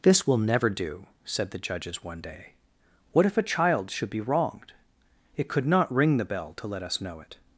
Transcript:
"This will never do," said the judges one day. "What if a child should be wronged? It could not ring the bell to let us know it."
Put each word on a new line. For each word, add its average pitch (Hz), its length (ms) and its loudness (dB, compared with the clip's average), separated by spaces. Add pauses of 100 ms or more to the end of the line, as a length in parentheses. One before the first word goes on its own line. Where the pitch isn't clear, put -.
"This 185 220 6
will 127 140 4
never 113 320 2
do," 92 340 -6 (200)
said - 260 -4
the 92 80 -10
judges 87 440 -8
one 85 180 -12
day. - 320 -16 (580)
"What 175 160 4
if 202 100 0
a 220 60 2
child 165 480 0
should - 180 -6
be 110 120 -4
wronged? 135 520 -4 (600)
It - 120 -4
could 131 200 0
not 175 260 2
ring 143 240 4
the 107 80 0
bell 85 280 -8
to - 120 -12
let 101 160 -6
us - 200 -6
know 85 180 -8
it." - 200 -20 (200)